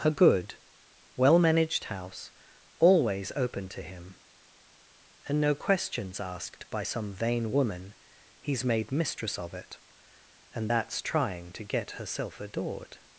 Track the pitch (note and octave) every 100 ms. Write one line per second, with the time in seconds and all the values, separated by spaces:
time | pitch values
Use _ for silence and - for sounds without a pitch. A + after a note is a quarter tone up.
0 | D#3 D3 F3 G2 F#2+ - - - - -
1 | - - C3 E3+ E3+ D#3+ D#3+ - - G2
2 | F#2 - - - - - - - F3 F#3
3 | A#2+ G2 F#2+ C#3+ B2 - F#2+ - E2 F#2
4 | F2+ F#2 - - - - - - - -
5 | - - - D3 D3+ C#3+ - F#3+ - -
6 | F#2+ F#2 F#2+ F2+ - - - G#2+ G2 A#2
7 | G#2 F#2+ A2+ A#2+ A2+ C3 B2 F2+ F#2 -
8 | - - - - - C3 B2+ A2+ G#2+ C#3+
9 | D#3+ - G#2+ - F2 F#2 - - - -
10 | - - - - - A#2+ A2 A#2+ G#2+ -
11 | - D#3 A#2+ F2 F2 - G2+ B2 G#2+ -
12 | - - G2+ - G#2 F3 F3+ F#2+ F#2+ -
13 | -